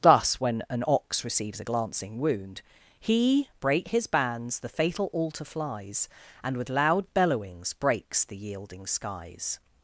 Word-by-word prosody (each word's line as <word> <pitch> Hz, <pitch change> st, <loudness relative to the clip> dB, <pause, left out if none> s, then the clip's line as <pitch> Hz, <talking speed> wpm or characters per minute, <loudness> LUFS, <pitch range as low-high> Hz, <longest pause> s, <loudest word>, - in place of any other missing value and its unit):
Thus, -, -, +8 dB
when 120 Hz, -3 st, 0 dB
an 125 Hz, -1 st, -2 dB
ox 140 Hz, -3 st, +2 dB
receives 110 Hz, -3 st, -1 dB
a -, -, -8 dB
glancing 115 Hz, -2 st, -3 dB
wound, 95 Hz, -10 st, -1 dB, 0.4 s
He 255 Hz, +5 st, +4 dB
break 140 Hz, +6 st, +2 dB
his 230 Hz, 0 st, +2 dB
bands, 120 Hz, -5 st, 0 dB
the 120 Hz, -, -8 dB
fatal 175 Hz, -, 0 dB
altar 160 Hz, -2 st, -2 dB
flies, 115 Hz, -11 st, -4 dB, 0.3 s
And 130 Hz, 0 st, -2 dB
with 125 Hz, +2 st, -4 dB
loud 155 Hz, +8 st, +4 dB
bellowings 105 Hz, -, +1 dB
breaks -, -, +2 dB
the 100 Hz, -, -12 dB
yielding 100 Hz, -2 st, -11 dB
skies. 90 Hz, -5 st, -3 dB
125 Hz, 145 wpm, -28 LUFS, 105-160 Hz, 0.4 s, Thus